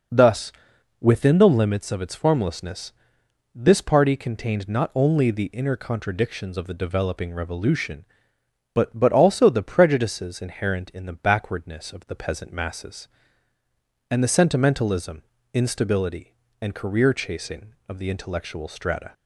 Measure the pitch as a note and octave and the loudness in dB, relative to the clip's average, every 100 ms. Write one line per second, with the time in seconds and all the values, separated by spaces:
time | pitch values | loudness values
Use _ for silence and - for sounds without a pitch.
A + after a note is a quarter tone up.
0 | _ B2 B2 G#2 - _ _ _ _ _ | _ 6 6 4 -12 _ _ _ _ _
1 | A#2 A#2 C#3 E3+ G#3 A#2+ G#2+ G2+ - G2+ | 2 4 4 6 6 6 2 -2 -6 -8
2 | F#2 - D#3 D3+ F2+ - F2+ G2+ - _ | -8 -2 0 2 -2 -6 -12 -12 -16 _
3 | _ _ _ _ _ A#2+ B2+ G3 - D3 | _ _ _ _ _ -2 2 2 4 4
4 | C#3+ C3+ B2 A2 A#2 G#2+ G2 A2 - C3 | 4 0 -4 -6 -4 -4 -2 -2 -2 0
5 | C#3+ D#3+ B2+ G#2 G2+ A2+ C#3 B2+ - A2+ | 2 2 2 0 -4 -4 -6 -6 -6 -6
6 | G2+ F#2 - - F#2+ F#2 F2 F2 F2+ F#2+ | -6 -4 -4 -4 -8 -8 -8 -8 -4 -2
7 | F#2+ F2+ F2 E2+ E2+ F2 G#2+ D#3+ - D2 | -2 -4 -8 -6 -6 -2 0 -2 -4 -12
8 | - _ _ _ _ _ _ - - A2+ | -18 _ _ _ _ _ _ -2 -2 2
9 | B2 B2+ F3+ - A#3 A2 G2 - F3 C#3 | 2 6 4 6 4 4 -2 4 4 4
10 | A2+ - F2+ E2+ F#2 - G2 F#2 F#2 F#2+ | -2 -6 -12 -10 -14 -6 -4 -4 -6 -12
11 | F#2 E2+ G2+ G#2+ - F2+ F2 E2 - - | -12 -4 0 0 -2 -10 -8 -14 -14 -18
12 | _ - - - - F2 E2+ - F#2 - | _ -10 -8 -8 -10 -8 -8 -8 -16 -18
13 | - _ _ _ _ _ _ _ _ _ | -20 _ _ _ _ _ _ _ _ _
14 | _ A#2+ B2+ - F3 C3 C#3 C3+ A2 F#2 | _ -2 2 4 2 4 2 2 0 -2
15 | - D#2+ _ _ _ A#2+ B2 - G#2+ G2+ | -4 -16 _ _ _ -2 -2 -2 0 0
16 | F#2 E2+ - _ _ _ G#2+ - G2+ G#2 | 0 -6 -14 _ _ _ -8 -6 -2 2
17 | C3+ B2+ - E2 - - G#2+ _ - F#2 | 2 2 -6 -10 -10 -14 -14 _ -16 -8
18 | F#2+ F#2+ - E2+ - F2 D2+ - F2+ D#2+ | -6 -6 -6 -8 -6 -12 -12 -8 -4 -4
19 | - _ | -8 _